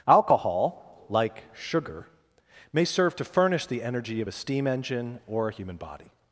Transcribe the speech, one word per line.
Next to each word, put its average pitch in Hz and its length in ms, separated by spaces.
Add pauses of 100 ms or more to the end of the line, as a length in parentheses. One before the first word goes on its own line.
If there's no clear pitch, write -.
Alcohol, 131 1000
like 110 340 (100)
sugar, 117 540 (680)
may 165 120
serve 175 320
to 175 80
furnish 180 400
the 117 180
energy 117 380
of 104 80
a 92 40
steam 139 360
engine 123 600
or 110 220
a 107 40
human 92 240
body. 78 360 (200)